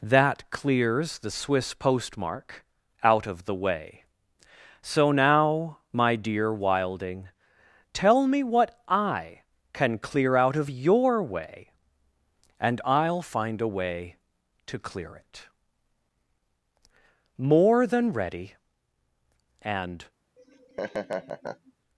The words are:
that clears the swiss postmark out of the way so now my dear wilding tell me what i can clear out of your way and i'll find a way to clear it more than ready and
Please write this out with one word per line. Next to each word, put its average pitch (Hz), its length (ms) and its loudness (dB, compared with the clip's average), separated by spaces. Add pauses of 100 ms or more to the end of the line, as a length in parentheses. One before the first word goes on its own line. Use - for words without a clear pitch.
that 135 480 2
clears 127 680 0
the 110 100 -8
swiss - 460 -2
postmark 113 880 -4 (380)
out 110 240 4
of 90 180 -10
the 104 80 -4
way 90 520 -6 (760)
so 147 300 2
now 151 640 2 (160)
my 120 220 2
dear 107 360 -2
wilding 95 760 -2 (680)
tell 247 320 4
me 277 180 0
what 240 440 0
i 160 540 -2 (320)
can 117 260 0
clear 131 360 0
out 127 200 4
of 147 160 -2
your 214 520 2
way 90 500 -8 (880)
and 117 240 -2
i'll 160 380 0
find 110 380 -4
a 117 60 0
way 90 480 -6 (520)
to 120 120 -12
clear 80 380 -12
it - 320 -20 (2000)
more 214 360 6
than 240 280 0
ready 90 420 -6 (1080)
and 90 420 -6 (1900)